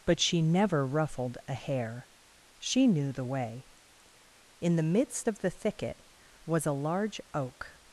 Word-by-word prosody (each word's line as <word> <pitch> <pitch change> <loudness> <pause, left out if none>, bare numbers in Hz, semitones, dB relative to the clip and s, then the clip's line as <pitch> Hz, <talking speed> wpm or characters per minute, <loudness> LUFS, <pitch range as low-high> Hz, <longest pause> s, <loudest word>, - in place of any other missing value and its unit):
But 175 -2 +4
she 175 -2 +5
never 165 -2 +4
ruffled 130 -3 -2
a 135 - -5
hair. 125 -2 -5 0.5
She 260 +1 +4
knew 145 - +3
the 130 0 -6
way. 125 -1 -5 0.9
In 170 0 +3
the 165 - +3
midst 225 - +2
of 225 -2 0
the 185 - 0
thicket 200 +3 -4 0.5
was 160 -1 +1
a 150 - +2
large 175 +9 -2
oak. 130 -4 -6
155 Hz, 150 wpm, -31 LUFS, 135-180 Hz, 0.9 s, she